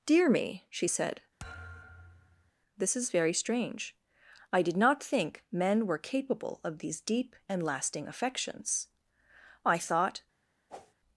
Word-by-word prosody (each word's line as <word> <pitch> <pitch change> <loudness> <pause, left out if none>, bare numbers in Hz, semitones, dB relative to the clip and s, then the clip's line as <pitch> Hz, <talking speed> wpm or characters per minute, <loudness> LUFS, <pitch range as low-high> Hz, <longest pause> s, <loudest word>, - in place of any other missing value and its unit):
"Dear 330 +3 +8
me!" 210 -6 0
she - - -1
said, 175 - 0 1.6
"this 190 +5 +2
is 250 0 -1
very 165 -2 +4
strange. 235 +6 -1 0.6
I 180 - +6
did 175 +1 0
not 260 +6 +6
think 275 - -1
men 200 +3 +2
were 160 -3 0
capable 265 - -4
of 155 - -5
these 160 -1 -6
deep 245 +3 -2
and 185 -4 -1
lasting 145 +1 -2
affections. 245 +2 -2 0.8
I - - +5
thought - - +1
210 Hz, 125 wpm, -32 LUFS, 175-250 Hz, 1.6 s, Dear